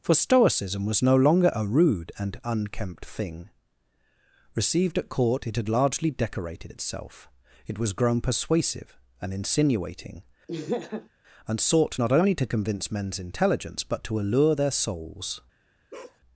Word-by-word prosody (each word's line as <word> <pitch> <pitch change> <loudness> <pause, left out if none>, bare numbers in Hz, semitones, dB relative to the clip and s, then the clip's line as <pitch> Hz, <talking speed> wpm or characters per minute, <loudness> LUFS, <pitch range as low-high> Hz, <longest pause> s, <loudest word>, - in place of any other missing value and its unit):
For 165 - +3
Stoicism 100 - +3
was 110 +2 +1
no 130 +1 +6
longer 160 +7 +6
a 110 -2 -2
rude 110 - +2
and 100 -1 -6
unkempt 105 -5 -5
thing. 85 -3 -8 1.1
Received 165 - +1
at - - -3
court, 125 +1 0
it 115 -1 -6
had 115 -3 -2
largely 135 +8 +2
decorated 100 - -6
itself: - - -9 0.4
it 110 -1 -8
was 115 -4 -2
grown 120 -1 +2
persuasive 150 +7 -1 0.3
and 95 - -6
insinuating, 110 - -1 1.2
and 110 0 -3
sought 160 -1 +3
not 120 -2 0
only 180 +9 +5
to 130 - -3
convince 105 -4 -2
men's 100 -2 -5
intelligence 90 -1 -1
but - - -5
to 110 - -4
allure 135 +10 +3
their 140 -1 0
souls. 85 -10 -3
115 Hz, 135 wpm, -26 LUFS, 100-140 Hz, 1.2 s, no